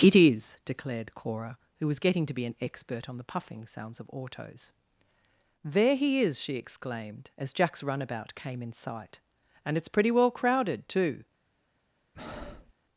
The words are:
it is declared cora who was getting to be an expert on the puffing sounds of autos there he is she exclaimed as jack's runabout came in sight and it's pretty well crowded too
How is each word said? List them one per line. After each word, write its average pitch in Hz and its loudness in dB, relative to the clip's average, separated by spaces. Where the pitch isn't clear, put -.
it 190 10
is 147 8
declared 120 -8
cora 113 -8
who 165 -2
was 147 0
getting 180 2
to 143 -8
be 123 -2
an 117 -6
expert - -8
on 123 -10
the 113 -12
puffing 110 -8
sounds 113 -12
of - -14
autos 120 -12
there 208 4
he 269 2
is 160 0
she 143 -4
exclaimed 117 -10
as 135 -6
jack's - 2
runabout 131 -6
came 127 -10
in 117 -10
sight 113 -12
and 151 0
it's - -4
pretty 208 4
well 240 6
crowded 240 0
too 147 -2